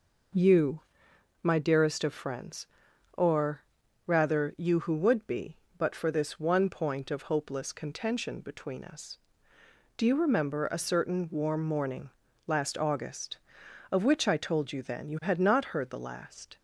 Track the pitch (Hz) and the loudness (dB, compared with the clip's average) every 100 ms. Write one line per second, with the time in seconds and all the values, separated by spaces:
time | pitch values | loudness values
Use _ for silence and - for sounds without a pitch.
0 | _ _ _ 190 185 180 147 156 _ _ | _ _ _ 4 8 8 6 -2 _ _
1 | _ _ _ _ 170 160 151 156 156 - | _ _ _ _ 0 2 4 6 4 2
2 | 151 - 139 123 104 - - _ _ _ | -4 -4 -8 -8 -10 -14 -18 _ _ _
3 | _ - 175 156 147 147 _ _ _ _ | _ 0 2 4 0 -4 _ _ _ _
4 | - 165 151 151 147 - 170 170 170 156 | 2 2 4 2 0 -2 0 0 2 2
5 | 196 240 - 120 117 - _ _ 165 - | 2 2 0 -6 -6 -14 _ _ -4 0
6 | 160 160 147 - 156 185 190 - 156 135 | -2 0 -2 -4 0 2 2 0 -4 -4
7 | 135 139 - 156 - 139 131 - 151 - | -4 -6 -2 -2 -2 -8 -8 -8 -10 -6
8 | 220 240 - 120 - - - 131 - 151 | -4 -4 -6 -8 -12 -12 -10 -10 -12 -16
9 | - - _ _ _ - - _ _ - | -16 -18 _ _ _ -20 -20 _ _ 0
10 | 233 277 330 202 147 147 151 170 - 175 | 2 2 2 2 0 -2 -2 -4 0 0
11 | - 180 165 156 151 156 156 151 135 131 | 0 -2 -2 -2 -2 0 0 0 -2 -4
12 | 139 _ _ _ - 156 139 - 156 143 | -12 _ _ _ -2 -2 0 -2 -2 -2
13 | 127 - - - _ - - - - 190 | -4 -10 -12 -14 _ -20 -20 -20 -2 0
14 | 220 302 - 156 - 156 139 135 123 123 | 2 2 2 0 0 -2 -2 -6 -6 -8
15 | 147 156 170 170 185 254 277 156 127 123 | -6 -4 -2 2 4 4 0 -6 -4 -8
16 | 123 120 - - - - | -10 -12 -16 -20 -20 -20